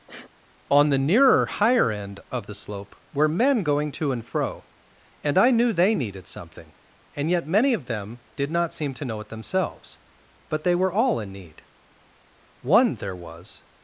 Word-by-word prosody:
On 145 +1 +5
the 135 - +3
nearer 215 - +5
higher 230 - +3
end 100 -1 -7
of 120 -5 -5
the 105 - -9
slope 100 -1 -8 0.2
were 150 +2 +3
men 235 - +2
going 150 -2 0
to 150 -1 -2
and 120 -4 -4
fro, - - -3 0.6
and 145 +3 +1
I 245 +7 +6
knew 235 0 +3
they 190 +3 +3
needed 100 - -4
something, - - -11 0.4
and 145 +2 -2
yet 175 -4 0
many 230 - +3
of 155 - -5
them 115 0 -6
did 140 +1 -2
not 170 0 0
seem 145 -4 -3
to 140 - -6
know 110 -4 -4
it 105 - -12
themselves, 165 +12 -4 0.5
but 155 0 -3
they 175 -1 +3
were 185 0 +1
all 230 +3 +2
in 105 -3 -6
need. 90 -5 -14 1.0
One - - +4
there 95 -2 -6
was 85 0 -11
145 Hz, 180 wpm, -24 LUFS, -, 1.0 s, I